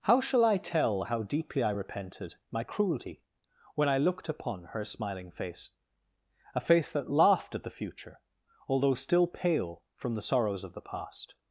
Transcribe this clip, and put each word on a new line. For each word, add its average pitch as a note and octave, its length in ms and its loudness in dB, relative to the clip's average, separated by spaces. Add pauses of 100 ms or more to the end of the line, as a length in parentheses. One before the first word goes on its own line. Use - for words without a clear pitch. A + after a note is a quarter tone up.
How B3 140 6
shall B3 240 2
I A3 140 4
tell A2+ 460 0
how A#2 200 -2
deeply C#3+ 400 -2
I A2 100 2
repented G2 680 -6 (160)
my A#2 100 -2
cruelty C#3 600 -2 (520)
when D3 140 2
I C#3 80 2
looked F3 320 0
upon G2 360 -6
her G#2+ 200 -6
smiling F#2+ 460 -6
face, - 400 -8 (840)
a - 60 0
face E3+ 300 4
that C#3+ 200 -4
laughed E3+ 440 4
at F#2+ 80 -4
the - 80 -8
future, - 500 -10 (480)
although C3+ 240 2
still F3 340 4
pale B2+ 580 -2 (100)
from A#2+ 200 -2
the G#2+ 60 0
sorrows G#2 440 0
of F#2 100 -10
the - 80 -10
past! - 520 -8 (160)